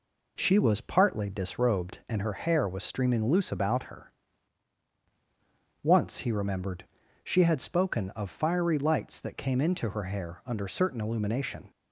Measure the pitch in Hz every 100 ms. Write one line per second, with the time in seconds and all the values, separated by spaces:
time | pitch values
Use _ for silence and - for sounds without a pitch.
0 | _ _ _ - - 202 135 104 - -
1 | 196 - 101 98 90 - 123 98 90 -
2 | - 110 101 98 - 160 101 92 - -
3 | 127 120 110 180 - 90 101 123 - -
4 | - _ _ _ _ _ _ _ _ _
5 | _ _ _ _ _ _ _ _ 147 175
6 | 110 - 123 107 98 95 92 90 - _
7 | _ _ - 185 170 151 - 170 190 -
8 | 95 107 101 - 160 180 170 156 143 147
9 | - - 110 - 135 127 156 185 107 107
10 | 92 98 85 - - 110 98 - 185 120
11 | 107 113 104 120 135 82 - _ _